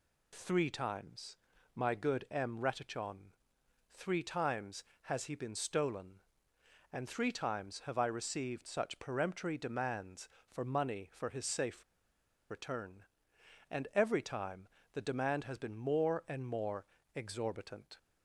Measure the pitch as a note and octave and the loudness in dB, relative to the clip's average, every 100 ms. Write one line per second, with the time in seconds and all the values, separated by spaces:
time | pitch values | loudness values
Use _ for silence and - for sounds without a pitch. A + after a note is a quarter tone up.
0 | _ _ _ - - F3+ D#3 - B2 G2 | _ _ _ -12 2 4 4 2 0 0
1 | G2+ A#2 - - _ _ _ - B2 A2+ | -4 -12 -14 -16 _ _ _ 2 2 4
2 | D3 C3 - D3 B2 A2+ C3 - C#3+ B2+ | 4 2 0 0 0 2 0 0 -8 -4
3 | G2+ G2 G2 _ _ _ _ _ _ - | -4 -6 -16 _ _ _ _ _ _ -10
4 | - F3 - F3 D#3 A#2 G2+ G#2 - _ | 0 0 0 0 2 2 -4 -10 -14 _
5 | - C3+ - D3 A#2+ G#2+ - D#3 C#3+ G2+ | -4 -2 -2 -4 -4 -4 0 2 2 0
6 | F#2 F#2+ _ _ _ _ - - _ C#3+ | -8 -18 _ _ _ _ -20 -20 _ -6
7 | B2+ - B3 A#3+ C3+ G#2+ G2 - - B2 | -4 0 0 2 0 0 -4 -8 -2 2
8 | A#2+ A#2 - D#3 B2+ A#2 - - - - | 4 2 -2 -2 -2 -4 -4 -2 -2 -4
9 | - B2+ F3 F3+ F3+ D3+ B2 A#2+ B2+ A2 | -2 2 2 0 -4 -2 -2 0 0 0
10 | F#2+ F#2+ - - _ - B2 C#3+ C#3 G2+ | -4 -12 -16 -20 _ -4 0 2 2 -2
11 | F#2+ - B2 C3 - - B2+ - - _ | -6 -6 -4 -2 -2 0 0 -2 -20 _
12 | _ _ _ _ _ G#2 - B2 G2 G2 | _ _ _ _ _ -10 -4 -4 -6 -12
13 | - _ _ _ - - - D3 C3+ G3+ | -20 _ _ _ -20 -20 -6 -4 2 6
14 | A3 F#3 - A#2+ F#2+ F#2+ F#2+ - _ C#3+ | 6 4 2 -2 -2 -6 -14 -20 _ -4
15 | B2 B2+ C3+ C#3+ C#3 B2 A#2+ G#2+ B2+ D3+ | -2 2 4 2 0 -4 -4 -2 2 4
16 | D#3+ E3 - C3+ B2 A#2 G#2+ G2+ - _ | 4 2 -2 -4 -2 0 0 -2 -8 _
17 | _ C#3+ A2 G#2+ A2+ G2+ - G#2 - - | _ -8 -6 0 0 -2 -8 -12 -14 -20
18 | _ _ | _ _